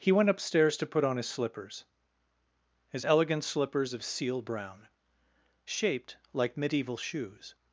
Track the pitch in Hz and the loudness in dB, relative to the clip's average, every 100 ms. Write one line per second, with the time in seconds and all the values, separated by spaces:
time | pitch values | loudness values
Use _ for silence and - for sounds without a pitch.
0 | 196 190 202 196 - 165 156 151 147 156 | 6 6 6 2 0 4 4 2 -2 0
1 | 139 127 117 - 117 - 101 - _ _ | 2 0 -4 -2 -4 -4 -12 -16 _ _
2 | _ _ _ _ _ _ _ _ _ 135 | _ _ _ _ _ _ _ _ _ -6
3 | 139 156 156 156 - 147 139 143 131 123 | 2 4 4 -2 -2 -2 0 -2 -2 -6
4 | - - 127 127 117 113 98 95 107 _ | -8 -6 -4 -4 -6 -8 -8 -16 -20 _
5 | _ _ _ _ _ _ - - 208 127 | _ _ _ _ _ _ -10 -2 0 0
6 | - - _ 143 123 - 147 151 123 120 | -6 -20 _ 0 0 0 0 0 -2 -6
7 | - 160 104 98 - - _ | -6 -6 -8 -10 -20 -20 _